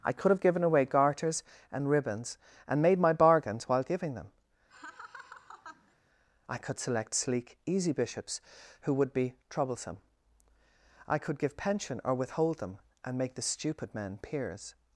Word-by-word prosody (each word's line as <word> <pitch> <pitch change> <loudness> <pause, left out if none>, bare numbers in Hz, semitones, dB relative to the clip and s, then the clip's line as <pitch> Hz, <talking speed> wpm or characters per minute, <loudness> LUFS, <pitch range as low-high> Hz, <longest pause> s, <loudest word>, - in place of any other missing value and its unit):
I - - +1
could 195 - +3
have 195 -1 +4
given 180 -1 +4
away 155 -5 +6
garters 145 +4 +3 0.3
and 140 +2 -3
ribbons, 120 -6 0 0.3
and 135 +3 +1
made 180 +3 +6
my 165 -2 +6
bargains 160 -8 +5
while 130 +1 +3
giving 175 +7 -3
them. - - -13 2.2
I - - -5
could - - -8
select 110 -4 -3
sleek, 125 -2 -1
easy 175 0 +1
bishops 120 -5 -4 0.4
who 145 - 0
would 135 -1 +1
be 125 -1 0 0.2
troublesome. 130 -6 -4 1.1
I 150 - +2
could 150 -1 -6
give 145 -1 -2
pension 200 - -3
or 130 - +1
withhold 160 +5 -1
them, 95 +3 -9 0.3
and 125 0 -6
make 130 0 -3
the 125 - -10
stupid 155 +6 -3
men 100 -2 -7
peers. - - -7
140 Hz, 150 wpm, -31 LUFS, 125-160 Hz, 2.2 s, away